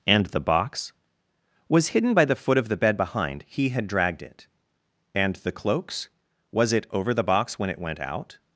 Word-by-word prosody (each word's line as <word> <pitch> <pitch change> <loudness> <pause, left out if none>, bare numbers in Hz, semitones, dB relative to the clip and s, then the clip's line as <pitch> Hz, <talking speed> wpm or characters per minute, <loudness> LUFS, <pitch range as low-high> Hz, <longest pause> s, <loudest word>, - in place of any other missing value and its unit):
"And 100 -1 +6
the - - -2
box?" - - 0 0.8
"Was 165 0 +5
hidden 240 -1 +2
by 170 - +8
the 135 -2 +1
foot 130 0 +2
of 120 -4 0
the 105 - -1
bed 110 -1 +3
behind 75 -7 -3
he 135 -1 -1
had 125 -5 -3
dragged 90 -3 0
it." - - -19 0.7
"And 95 -1 +1
the - - -5
cloaks? - - -3 0.4
Was 115 +1 +2
it 110 - +1
over 95 +6 -1
the 115 -1 +1
box 95 -3 +1
when 100 -2 -2
it 90 - -5
went 80 -3 -6
out?" - - -8
105 Hz, 195 wpm, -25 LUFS, 95-130 Hz, 0.8 s, by